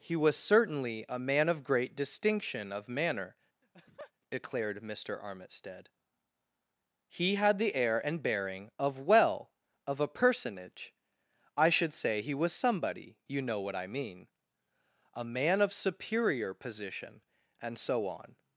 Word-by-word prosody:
"He 170 - -4
was 155 -2 +4
certainly 140 - +3
a 125 - -5
man 140 +4 +3
of 165 -4 0
great 130 -2 0
distinction 145 - -1
of 100 +3 -8
manner," 125 - -2 0.9
declared 105 -2 -4
Mister 110 -1 -6
Armitstead. 95 -2 -12 1.2
"He 185 +3 +1
had 205 0 +4
the 220 -2 +1
air 115 -3 +3
and 150 +3 -3
bearing 100 +1 -2
of 140 -1 0
well, 210 +12 +5 0.3
of 140 0 -4
a 150 - +2
personage. 230 - 0 0.6
I 155 +2 +7
should 165 -2 +3
say 110 -8 0
he 145 +6 -4
was 170 +5 0
somebody 235 -6 -1
you 140 0 -3
know 115 -5 -2
what 100 0 -5
I 90 - -4
mean 100 -6 -7 0.8
a 120 0 -7
man 140 +12 +2
of 200 -1 +4
superior 195 - 0
position, 105 -3 -8 0.4
and - - -7
so - - -1
on." - - -11
140 Hz, 140 wpm, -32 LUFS, 110-170 Hz, 1.2 s, I